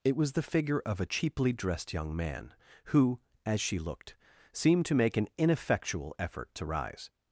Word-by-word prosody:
It 135 Hz, 0 st, +4 dB
was 155 Hz, -3 st, +2 dB
the 165 Hz, -, 0 dB
figure 150 Hz, -3 st, +1 dB
of 105 Hz, -3 st, -4 dB
a 95 Hz, -, 0 dB
cheaply 135 Hz, -, +1 dB
dressed 95 Hz, -8 st, -4 dB
young 80 Hz, -2 st, -5 dB
man, 80 Hz, -3 st, -5 dB, 0.3 s
who, 125 Hz, -4 st, +4 dB, 0.3 s
as 110 Hz, -1 st, +1 dB
she 100 Hz, -, 0 dB
looked, 85 Hz, 0 st, -9 dB, 0.4 s
seemed 170 Hz, +2 st, +5 dB
to 155 Hz, -, +1 dB
make 115 Hz, -4 st, +4 dB
an 105 Hz, -1 st, +2 dB
ineffectual 160 Hz, -2 st, +1 dB
effort -, -, -7 dB
to -, -, -6 dB
rise. -, -, -5 dB
125 Hz, 180 wpm, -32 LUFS, 95-150 Hz, 0.4 s, seemed